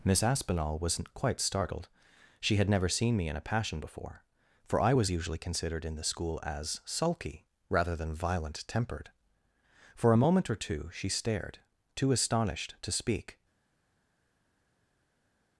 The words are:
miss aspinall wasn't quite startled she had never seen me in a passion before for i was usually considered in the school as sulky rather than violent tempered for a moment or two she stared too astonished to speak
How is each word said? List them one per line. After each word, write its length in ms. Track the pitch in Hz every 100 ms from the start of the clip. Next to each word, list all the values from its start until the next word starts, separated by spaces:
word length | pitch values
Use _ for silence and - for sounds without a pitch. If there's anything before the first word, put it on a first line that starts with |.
miss 200 | 95 95
aspinall 560 | 110 135 - 87 76 78
wasn't 340 | 85 - -
quite 260 | - 123 -
startled 480 | - 98 90 - - _ _ _ - _
she 160 | -
had 140 | 104 98
never 200 | 101 90
seen 260 | - 117
me 120 | 113 80
in 60 |
a 60 | 73
passion 380 | - 110 107 78
before 440 | - - - - _ _ _ _ -
for 140 | -
i 120 | 110
was 200 | 135 95
usually 280 | 87 82 80
considered 460 | 92 82 82 80
in 120 | 80 80
the 80 |
school 360 | 80 - 85 80
as 380 | - 73 76 - -
sulky 600 | - 165 165 - - _ _ _
rather 260 | 92 85 82
than 180 | 80
violent 500 | 80 87 90 78 78 -
tempered 420 | 113 120 78 - _ _ _ _ _ _ _ - -
for 180 | 117
a 40 | 113
moment 340 | 143 185 -
or 60 | 110
two 340 | - 76 80
she 160 | - 95
stared 520 | - 117 107 - - _ _ _ -
too 160 | 135
astonished 640 | 120 - 117 107 65 - -
to 100 | -
speak 480 | - - 101 - - _ _ _ _ _ _ _ _ _ _ _ _ _ _ _ _ _ _ _ _ _